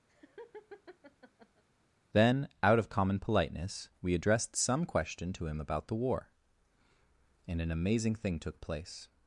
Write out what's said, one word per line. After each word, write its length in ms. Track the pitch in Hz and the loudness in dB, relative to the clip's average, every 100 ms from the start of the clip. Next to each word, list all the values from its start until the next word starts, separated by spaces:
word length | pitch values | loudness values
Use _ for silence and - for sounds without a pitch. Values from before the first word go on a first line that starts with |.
| _ _ 285 - 480 427 415 403 - - 285 _ 254 _ - _ _ _ _ _ _ | _ _ -20 -20 -18 -18 _ -20 -20 -20 -20 _ -20 _ -20 _ _ _ _ _ _
Then, 360 | 104 117 135 143 _ | 4 6 4 -2 _
out 160 | 98 113 | 4 4
of 120 | - | 2
common 280 | - 95 101 | 0 2 0
politeness, 680 | - 104 78 - 87 - - _ | 2 2 2 -2 -8 -10 -16 _
we 120 | 90 | 0
addressed 400 | 87 98 113 - | 2 4 2 0
some 300 | - - 131 | -2 0 0
question 480 | 170 90 80 - 87 | 0 0 -2 -6 -8
to 140 | - 80 | -4 -4
him 140 | 76 | -4
about 280 | 73 76 - | -2 -4 -2
the 60 | |
war. 340 | 113 127 87 - _ _ _ _ _ _ _ _ _ _ _ - | -4 -2 -2 -6 _ _ _ _ _ _ _ _ _ _ _ -6
And 120 | 85 | -4
an 100 | 82 | -2
amazing 460 | 82 90 117 110 110 | 0 2 2 0 -2
thing 220 | 98 80 | -2 -4
took 220 | 78 - | -6 -10
place. 480 | - 78 85 - - _ | -8 -8 -8 -16 -18 _